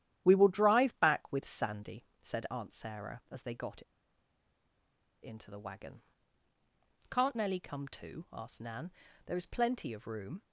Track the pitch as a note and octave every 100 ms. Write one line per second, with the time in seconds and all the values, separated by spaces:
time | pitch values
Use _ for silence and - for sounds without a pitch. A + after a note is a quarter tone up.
0 | _ _ F3+ F#3+ G3 F#3+ G#3 A3+ C4 -
1 | D#3+ D3 - C#3 - - A2 G#2+ G#2 G#2
2 | _ _ - A2+ - B2 G#2 - A2+ G#2+
3 | G#2 A#2 _ - - A#2+ A2+ - - _
4 | _ _ _ _ _ _ _ _ _ _
5 | _ _ C3 A2 - G#2 G#2 G2 D2+ A2+
6 | _ _ _ _ _ _ _ _ _ _
7 | _ B3 C4 A#3+ G#3 F#3 - C#3 C#3 -
8 | E2+ - - - A2+ - A#2 A2+ E3+ -
9 | - - - F3+ - - A#3+ B3 - G#2+
10 | - A2 G2 F3+ _